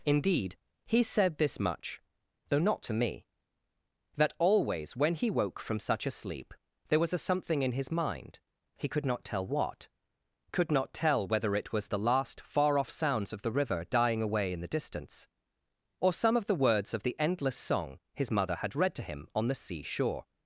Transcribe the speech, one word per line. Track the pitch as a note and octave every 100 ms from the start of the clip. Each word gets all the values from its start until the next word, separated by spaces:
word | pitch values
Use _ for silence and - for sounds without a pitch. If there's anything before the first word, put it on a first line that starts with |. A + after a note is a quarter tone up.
Indeed | - D3 F3+ E3 F#2 - _ _
he | - A#3
said | A#3 - F#3 D3+
this | D3 -
much, | G2 D#2 - - _ _ _ _ _
though | C#3+
not | F3+ -
to | -
me | A2 A#2 A#1+ _ _ _ _ _ _ _ _ _ -
that | D3+ -
always | F3 G#3 A#2+ F2 D2+
when | B2 D3+
he | E3 A#3+
woke | C3 G2+ -
from | - A2
such | - A2
a | C3+
sleep | - G2+ D2 - - _ _ _
there | D#3
was | D#3+
a | F3
something | - F#3 - D3+
in | C3
his | B2 C3
mind, | E3 D3 D2 - - _ _ _ _
he | C#3
could | D3+
not | C3+ B2
tell | - G2+
what | F#2+ C#3+ D2+ - - _ _ _ _ _ _
could | - E3+
not | C#3+ -
tell | - D#3+ C3
whether | F#2+ G#2+ G#2
it | G2+ -
was | G#2+ -
the | G2+
last | A2 C3 C3+ -
far | - D3+ D3 C#3+
off | C3+
sounds | - D3+ A#2+ G2+
of | G2+
the | A2+
river | B2 C#3 F2 E2
dying | A#2+ A#2+ A2+
away | A2 G#2 F#2+
in | F2
the | E2+
distance, | D#3 - E2 D2 - - _ _ _ _ _ _ _
or | F#3
some | F3 A3+
of | A#3 G3+
the |
words | E3+ B2+ G#2+ G#2
of | A2
the | B2 -
endless | D3+ F3+ C#3
song | - - B2 D2+ C2+ _
his | - C3
mother | G#2 F#2
had | F2 G#2
read | C#3 F3+
to | -
him | - D2 D#2
on | G#2+
the | A#2
sea | C3+ - D#2+
shore. | C#2+ - B2+ D2 - _